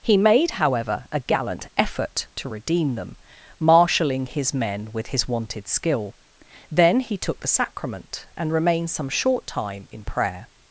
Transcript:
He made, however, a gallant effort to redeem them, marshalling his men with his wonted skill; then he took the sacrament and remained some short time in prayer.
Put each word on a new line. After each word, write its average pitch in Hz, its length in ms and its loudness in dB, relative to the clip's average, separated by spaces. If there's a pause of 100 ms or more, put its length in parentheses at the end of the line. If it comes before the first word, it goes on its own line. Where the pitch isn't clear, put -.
He 214 160 4
made, 214 340 6
however, 123 600 0
a 151 80 -2
gallant 117 480 -2 (100)
effort - 500 -2 (100)
to - 120 -8
redeem 135 480 -2
them, 95 200 -10 (440)
marshalling 160 640 4
his 139 280 -4
men 107 400 -2
with 113 140 -4
his - 200 -4
wonted 113 400 -6
skill; 113 460 -2 (580)
then 175 300 6
he 208 160 -4
took - 220 -4
the - 80 -6
sacrament - 800 -6 (120)
and 160 140 -2
remained 170 380 2
some 135 200 -6
short - 360 0
time 101 460 -6
in 110 120 -14
prayer. 98 460 -2 (220)